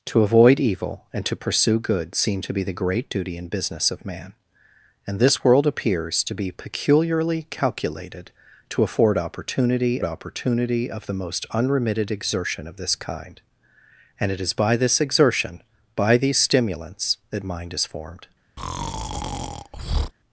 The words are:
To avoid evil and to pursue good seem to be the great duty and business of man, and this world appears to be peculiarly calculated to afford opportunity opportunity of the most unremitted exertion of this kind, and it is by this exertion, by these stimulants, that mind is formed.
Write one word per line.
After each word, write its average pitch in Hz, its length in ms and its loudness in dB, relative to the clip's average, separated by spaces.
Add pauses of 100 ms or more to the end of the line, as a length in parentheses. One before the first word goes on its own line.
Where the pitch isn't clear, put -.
To 110 140 4
avoid 117 380 8
evil 90 540 -2
and 101 120 -4
to - 100 -2
pursue 110 440 2
good 92 360 -2
seem 98 260 0
to - 120 -6
be 98 100 -2
the 92 100 -4
great 92 360 -2
duty 90 280 -4
and 87 120 -10
business 90 420 -2
of 90 140 -12
man, 92 280 -10 (760)
and 98 120 -4
this 127 240 4
world 131 240 6
appears 85 560 -2
to - 120 -6
be 98 160 -4
peculiarly 160 1000 0
calculated 87 840 -4 (380)
to - 140 2
afford 104 340 4
opportunity 123 880 -2
opportunity 120 880 -2
of - 160 -8
the 101 80 -4
most 92 380 -4
unremitted 113 580 0
exertion 95 560 -4
of 85 120 -14
this 90 180 -2
kind, 82 440 -10 (800)
and 98 120 0
it 92 80 -4
is 95 140 0
by 113 220 4
this 120 240 2
exertion, 131 600 2 (320)
by 110 240 4
these 135 200 2
stimulants, 90 800 0 (120)
that 107 140 -4
mind 87 280 -8
is 82 140 -2
formed. 80 440 -12 (2000)